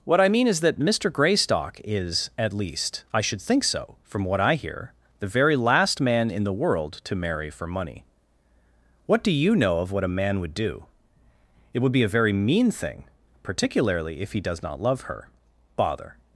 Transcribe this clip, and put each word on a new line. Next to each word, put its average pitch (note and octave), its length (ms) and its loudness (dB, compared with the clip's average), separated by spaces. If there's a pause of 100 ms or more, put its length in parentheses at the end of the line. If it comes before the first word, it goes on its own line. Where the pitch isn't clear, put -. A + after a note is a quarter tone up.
"What F3 180 4
I F#3+ 80 6
mean A#3 180 4
is F3 140 2
that E3 180 2
Mister F#3+ 320 2
Greystock C#3 720 0
is, F#2 520 -4
at A2 180 -2
least, F#2+ 600 -6
I A2 80 2
should G#2+ 200 -4
think C4+ 220 2
so - 400 -4
from G2 220 -4
what F#2+ 160 0
I B2+ 140 4
hear, - 380 -10 (260)
the G#2 80 -4
very C3+ 280 4
last C3+ 460 2
man A#2 300 2
in G2+ 120 -2
the G2+ 160 -2
world F#2+ 440 -2
to - 120 -6
marry D#2+ 360 -4
for E2+ 160 -10
money." E2+ 360 -8 (1040)
"What A#3 180 2
do A3 60 2
you E3+ 260 4
know G2 220 4
of F2+ 140 -2
what G2 120 0
a F2+ 140 -2
man G2 220 0
would E2 160 -6
do?" F#2+ 320 -4 (840)
"It B2 120 -2
would C3 80 2
be B2+ 100 2
a G#2+ 160 2
very A2 160 4
mean D3+ 380 2
thing; - 320 -8 (400)
particularly F2 800 -2
if G#2 120 -8
he G#2+ 80 -2
does E2+ 220 -6
not D2 180 -8
love B2+ 200 0
her." - 280 -12 (460)
"Bother C#2+ 420 -4 (180)